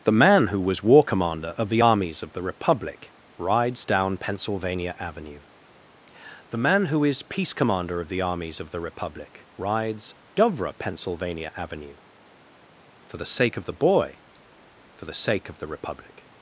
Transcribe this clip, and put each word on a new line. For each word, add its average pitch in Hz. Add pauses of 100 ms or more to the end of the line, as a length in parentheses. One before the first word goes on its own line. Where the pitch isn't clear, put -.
The 110
man 139
who 98
was 92
war 131
commander 85
of 110
the 113
armies 101
of 80
the 90
Republic 92 (240)
rides 120
down 95
Pennsylvania 90
Avenue, 78 (1120)
The 117
man 185
who 147
is 143
peace -
commander 90
of 82
the 92
armies 87
of 82
the 85
Republic 82 (140)
rides 110 (240)
dovra 147
Pennsylvania 87
Avenue, 76 (1120)
for -
the -
sake -
of 92
the -
Boy, 87 (760)
for -
the 80
sake 107
of 85
the -
Republic. - (140)